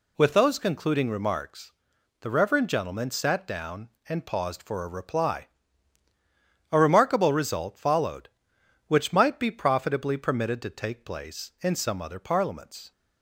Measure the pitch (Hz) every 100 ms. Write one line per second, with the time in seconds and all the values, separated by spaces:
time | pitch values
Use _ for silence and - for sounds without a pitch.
0 | _ - 147 196 269 - 202 139 156 147
1 | 123 104 104 85 71 - - _ _ _
2 | _ _ 117 127 208 294 233 113 90 98
3 | 127 - 143 170 - 90 82 90 113 _
4 | - 165 - 101 90 87 - 101 87 90
5 | - 160 160 76 - _ _ _ _ _
6 | _ _ _ _ _ _ _ 156 156 185
7 | 262 233 175 143 139 87 90 - 143 160
8 | 120 71 - _ _ _ _ _ _ 151
9 | - 175 262 294 233 226 139 131 156 139
10 | 139 139 - 127 113 120 107 - 110 117
11 | - 82 73 - - _ 180 180 - 95
12 | 80 90 - 175 196 85 - - - _
13 | _ _